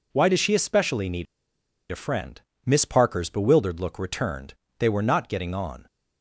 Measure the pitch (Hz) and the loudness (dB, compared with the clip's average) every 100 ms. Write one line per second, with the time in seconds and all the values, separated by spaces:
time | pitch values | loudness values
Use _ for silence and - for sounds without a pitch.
0 | _ 127 175 185 - 208 - 208 - 117 | _ 2 2 2 2 0 2 0 0 -2
1 | 95 87 85 _ _ _ _ _ _ 90 | -2 -4 -8 _ _ _ _ _ _ -10
2 | - 120 67 - _ _ - 143 - 131 | -4 -4 -4 -16 _ _ 0 0 4 4
3 | 120 87 85 104 104 156 98 85 90 - | 4 2 -4 -2 4 4 4 -4 -6 -6
4 | 95 - 120 69 67 _ _ _ 117 101 | -8 -6 -6 -6 -14 _ _ _ 0 0
5 | 107 160 - 98 87 95 85 64 - _ | 0 -2 -2 -6 -4 -6 -6 -10 -20 _
6 | _ _ | _ _